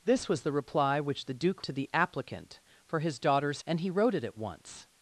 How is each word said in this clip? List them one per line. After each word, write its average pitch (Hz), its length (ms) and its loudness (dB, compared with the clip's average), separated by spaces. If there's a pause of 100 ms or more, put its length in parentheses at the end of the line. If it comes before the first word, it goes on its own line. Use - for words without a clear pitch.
This 247 240 2
was 165 140 2
the 151 100 -2
reply 143 480 2
which 143 260 -4
the 135 80 -6
Duke 170 300 0
to - 100 -8
the 135 220 -4
applicant 139 640 -2 (260)
for 165 120 -2
his 151 220 -2
daughter's. 143 440 2
And 165 140 0
he 180 120 -2
wrote 202 240 2
it 123 100 -2
at 104 120 -8
once. - 500 -10 (140)